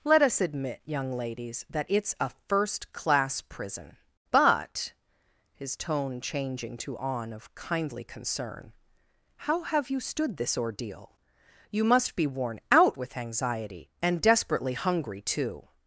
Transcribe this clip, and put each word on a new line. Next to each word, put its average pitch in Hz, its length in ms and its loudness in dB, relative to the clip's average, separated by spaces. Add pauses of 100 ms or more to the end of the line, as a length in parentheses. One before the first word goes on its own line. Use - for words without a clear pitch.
Let 302 200 8
us 262 180 2
admit, 139 420 -2
young 135 300 -4
ladies, 120 560 -6
that 151 200 -2
it's 202 320 0
a 131 100 0 (160)
first - 460 -2
class 139 480 2
prison. - 560 -12 (340)
But," 180 640 4 (580)
his - 240 -10
tone 139 460 -2
changing 131 560 -4
to - 200 -8
on 120 360 -4
of - 200 -14
kindly 147 520 -4
concern, - 680 -8 (720)
"how 330 200 0
have 294 260 0
you 269 100 -2
stood 262 380 -2
this - 200 -2
ordeal? 113 600 -6 (520)
You 214 140 0
must 240 320 4
be 151 120 2
worn 127 340 -4 (100)
out 180 260 6
with 127 220 -6
anxiety, 113 720 -4 (100)
and 175 220 2
desperately 160 520 2
hungry, 123 460 -2
too." 104 480 -4 (180)